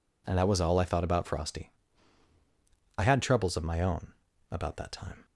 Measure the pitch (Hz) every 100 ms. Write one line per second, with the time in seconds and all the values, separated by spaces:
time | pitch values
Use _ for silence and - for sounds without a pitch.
0 | _ _ - 92 92 92 85 90 90 87
1 | 85 87 - 76 76 80 - _ _ _
2 | _ _ _ _ _ _ _ _ _ -
3 | 104 135 - 123 90 85 80 82 92 82
4 | - _ _ _ _ 82 78 - - -
5 | - - _